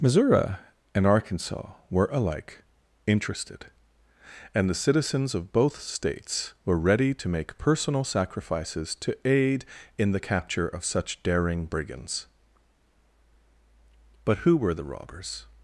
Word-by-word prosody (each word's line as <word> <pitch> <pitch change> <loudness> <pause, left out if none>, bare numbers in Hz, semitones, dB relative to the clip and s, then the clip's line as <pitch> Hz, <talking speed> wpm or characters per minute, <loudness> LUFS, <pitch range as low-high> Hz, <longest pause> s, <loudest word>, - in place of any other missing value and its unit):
Missouri 135 - +6 0.4
and 100 - +4
Arkansas 100 -3 +1 0.2
were - - +3
alike - - -3 0.4
interested, 105 0 -1 0.8
and 95 - +2
the 90 - +1
citizens 135 - +2
of 90 +2 -5
both 140 +6 +3
states - - -4
were 90 -3 +2
ready 105 +11 +4
to 130 - -6
make 80 -3 -4
personal 150 -2 +2
sacrifices 90 -8 -3
to - - -4
aid 135 0 +3 0.4
in 100 -2 +3
the 100 - 0
capture 90 -2 -1
of 85 -1 -7
such - - -2
daring 85 -1 0
brigands. 75 -6 -5 2.0
But 110 - +3
who 170 -1 +6
were 85 - +1
the 85 - -9
robbers? - - -10
100 Hz, 125 wpm, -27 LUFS, 85-135 Hz, 2.0 s, Missouri